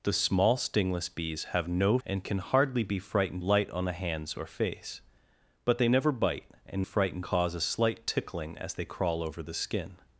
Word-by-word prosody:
The - - +1
small 95 +6 +4
stingless 95 -7 0
bees 80 -3 -4
have 85 -2 +1
no 100 +7 +3
and 95 -1 -3
can 100 - -1
hardly 130 +4 +3
be 100 -1 -2
frightened 95 -2 -1
light 100 +3 +3
on 90 +1 -2
the 90 - -2
hands 80 -3 -4
or - - -5
face; - - -4 0.6
but 120 -1 +3
they 120 -2 +4
never 130 +5 +5
bite, 125 - -1 0.2
and 95 -1 -3
frightened 95 -2 0
cause 90 -1 0
a - - -5
slight 115 +5 +1
tickling 80 -2 -3
as - - -6
they - - -4
crawl 85 -3 -2
over 80 -2 -6
the - - -10
skin. - - -3
95 Hz, 195 wpm, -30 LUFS, 85-105 Hz, 0.6 s, never